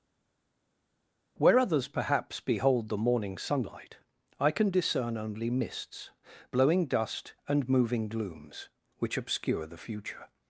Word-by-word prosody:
Where -, -, +7 dB
others 155 Hz, -, +2 dB
perhaps 140 Hz, -, -1 dB
behold 125 Hz, -5 st, +2 dB
the 105 Hz, -, -1 dB
morning 110 Hz, -4 st, 0 dB
sunlight, 130 Hz, -7 st, -4 dB, 0.4 s
I 150 Hz, +2 st, +4 dB
can 205 Hz, +2 st, +2 dB
discern 125 Hz, -10 st, +1 dB
only 110 Hz, +2 st, -4 dB
mists, 130 Hz, +1 st, -4 dB, 0.4 s
blowing 155 Hz, +7 st, +4 dB
dust 110 Hz, -4 st, -2 dB
and 145 Hz, -3 st, +1 dB
moving 120 Hz, -4 st, +2 dB
glooms 85 Hz, -10 st, -7 dB, 0.3 s
which -, -, -2 dB
obscure 80 Hz, -, -1 dB
the 85 Hz, +1 st, -14 dB
future. 105 Hz, +2 st, -9 dB
120 Hz, 120 wpm, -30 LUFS, 110-140 Hz, 0.4 s, Where